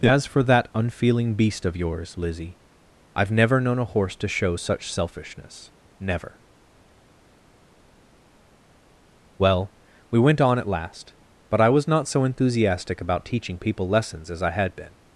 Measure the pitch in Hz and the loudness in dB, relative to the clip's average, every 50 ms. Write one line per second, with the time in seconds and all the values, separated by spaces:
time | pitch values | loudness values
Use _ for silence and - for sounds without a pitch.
0 | - 120 131 143 - - - 143 127 127 127 120 - - - 110 117 120 - - | 6 4 4 4 0 0 0 0 4 4 4 2 2 0 -4 -2 -2 -2 -2 0
1 | 120 120 120 120 120 117 110 104 110 107 - - - 92 85 87 87 82 82 82 | 2 2 2 2 0 -2 0 2 2 0 0 -2 -6 -4 -4 -2 -4 -4 -4 -6
2 | 85 - - 90 85 85 82 85 82 87 90 _ _ _ _ _ _ _ _ _ | -10 -10 -8 -6 -6 -6 -6 -6 -10 -12 -14 _ _ _ _ _ _ _ _ _
3 | _ _ _ - 101 95 110 110 113 113 135 131 127 127 123 127 123 - - 110 | _ _ _ -2 -2 0 4 2 4 4 4 2 2 0 0 -2 -4 -2 0 0
4 | 98 92 - _ - 98 - - 104 92 87 87 - - 101 - - - - - | 0 0 -2 _ -6 -4 -2 0 0 0 -2 -2 -2 -4 -4 -4 -4 -8 -4 -4
5 | 85 85 - - - - - - - - - - - - _ _ _ - _ _ | -4 -4 -6 -14 -16 -16 -18 -20 -20 -20 -20 -20 -20 -20 _ _ _ -20 _ _
6 | 95 95 87 85 - - - _ _ _ _ _ _ _ _ _ _ _ _ _ | -6 -4 -4 -4 -6 -10 -18 _ _ _ _ _ _ _ _ _ _ _ _ _
7 | _ _ _ _ _ _ _ _ _ _ _ _ _ _ _ _ _ _ _ _ | _ _ _ _ _ _ _ _ _ _ _ _ _ _ _ _ _ _ _ _
8 | _ _ _ _ _ _ _ _ _ _ _ _ _ _ _ _ _ _ _ _ | _ _ _ _ _ _ _ _ _ _ _ _ _ _ _ _ _ _ _ _
9 | _ _ _ _ _ _ _ - 95 95 95 92 98 - _ _ _ _ _ - | _ _ _ _ _ _ _ 2 4 4 4 2 -2 -6 _ _ _ _ _ -20
10 | _ _ - 117 120 147 156 143 139 127 123 123 - 101 98 82 82 85 - - | _ _ 2 4 6 6 4 4 4 2 2 0 -2 -4 -4 -4 -6 -8 -14 -18
11 | - - - _ _ _ _ _ _ _ 107 104 110 117 131 147 143 - 160 160 | -20 -20 -20 _ _ _ _ _ _ _ 2 4 4 6 4 2 2 2 0 0
12 | 143 - - 143 131 131 127 - 131 127 120 117 110 98 90 90 - - 92 - | -2 0 0 0 0 0 0 0 0 0 2 2 2 2 0 -2 -4 -8 -8 -6
13 | 92 87 90 87 - - - 117 - - 92 87 - 110 107 - 95 90 104 113 | -2 -2 -2 -2 -2 -4 -6 -6 -4 -6 -10 -4 -4 -4 -4 -2 -2 0 0 0
14 | 110 - - 80 80 82 85 82 92 85 85 101 98 92 - - 82 80 - _ | 0 -2 -12 -14 -12 -12 -8 -4 -4 -4 -2 -2 -4 -4 -4 -10 -18 -18 -20 _
15 | _ _ _ | _ _ _